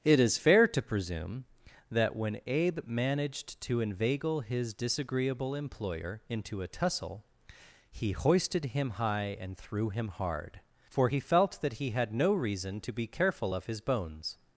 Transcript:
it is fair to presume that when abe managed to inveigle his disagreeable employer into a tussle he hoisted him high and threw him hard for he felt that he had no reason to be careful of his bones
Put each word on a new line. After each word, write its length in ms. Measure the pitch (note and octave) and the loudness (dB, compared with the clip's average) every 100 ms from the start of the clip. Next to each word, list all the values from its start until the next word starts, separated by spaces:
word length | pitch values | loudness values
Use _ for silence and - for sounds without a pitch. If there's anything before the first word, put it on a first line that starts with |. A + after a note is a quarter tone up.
it 160 | D3+ C#3+ | 8 8
is 200 | A#2 - | 8 6
fair 280 | D#3 G3+ A3+ | 8 8 8
to 140 | C#3 | 2
presume 640 | - G#2 F2+ E2+ E2 A#2+ B2+ - - - _ | 0 -2 -2 -4 -6 -8 -12 -20 -20 -20 _
that 240 | A2+ A2 | 2 2
when 260 | A2 A2 G#2+ - | 0 -4 -4 -2
abe 320 | C#3 F3 E3 - | 0 0 -2 -4
managed 720 | A#2 C3 C#3+ D3 C#3 - - | -2 0 0 -2 -6 -12 -12
to 200 | - A#2+ | -2 0
inveigle 580 | G#2+ F#2+ A2+ C#3 D#3+ D#3 | 0 0 0 0 -2 -2
his 320 | G#2 B2 A#2+ | -2 -4 -4
disagreeable 800 | G#2 A#2+ - B2+ C3 C3 B2+ C3 | -4 -4 -4 -2 0 0 -2 -4
employer 680 | C#3+ D3 - G2+ E2 E2+ A2 - | -4 -8 -6 -4 -4 -6 -10 -6
into 340 | A2+ - G2+ | -6 -4 -6
a 60 | F2+ | -6
tussle 560 | - F3+ - F2 G2 - _ - - - - _ | -2 -2 -2 -8 -12 -16 _ -20 -20 -20 -20 _
he 220 | - A2 | -4 -2
hoisted 520 | F2+ C3+ F3+ - F3+ | 0 4 4 2 -2
him 260 | C#3+ C#3+ C3+ | -2 -4 -4
high 460 | G2+ A2+ G#2 G2+ G2+ | -2 -2 0 -4 -6
and 160 | F#2+ | -8
threw 340 | F#2+ - G#2 A2+ | -10 -6 -2 0
him 180 | G#2 A2 | -2 -4
hard 540 | - F#2 D#2 D#2+ - _ _ _ | -4 -4 -4 -8 -16 _ _ _
for 200 | - B2 | 2 2
he 120 | C#3 | 2
felt 420 | - E3+ G3 - | 4 4 4 0
that 120 | D3 | -6
he 180 | A2 C3+ | -2 -2
had 220 | A2+ A2+ | 0 0
no 200 | A2 E3+ | 2 2
reason 460 | G3+ A#2 G2 F#2+ G#2 | 2 0 -2 -4 -6
to 120 | - | -6
be 140 | A2 A2+ | -4 -6
careful 480 | - F#3 - G#2 | 0 0 0 -2
of 120 | F#2 - | -2 -4
his 160 | G#2+ | -6
bones 560 | - A#2+ E2 D#2 D#2 - _ | 0 0 -2 -8 -12 -12 _